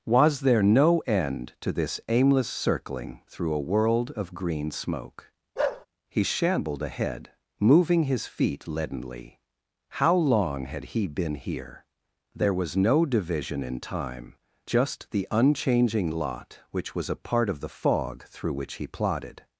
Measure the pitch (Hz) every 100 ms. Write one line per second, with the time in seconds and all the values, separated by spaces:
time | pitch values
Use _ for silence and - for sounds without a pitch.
0 | - 120 151 135 131 113 101 117 156 170
1 | - 104 73 67 62 _ 95 80 76 -
2 | - 120 135 135 123 - - 78 - 65
3 | 60 62 _ - 82 76 71 104 113 117
4 | 123 - 90 90 90 78 76 - - 73
5 | 60 - - _ _ - 554 - - _
6 | _ - 98 - 165 180 76 73 73 -
7 | 92 60 - _ _ _ 104 156 160 175
8 | 139 123 - - 120 71 - 78 78 67
9 | 62 60 58 _ _ _ _ _ _ -
10 | 147 180 151 110 87 69 67 76 - 113
11 | 95 73 82 73 - 71 64 62 _ _
12 | _ _ _ - 104 92 87 92 101 147
13 | 160 120 82 80 69 71 64 64 - 90
14 | 67 62 60 - _ _ - 117 139 -
15 | - 101 92 107 135 147 - 120 120 107
16 | 85 80 71 60 - - _ 95 - 90
17 | 80 82 - 120 110 76 76 - 147 98
18 | 64 62 - - 82 69 69 - 71 -
19 | 104 78 65 - _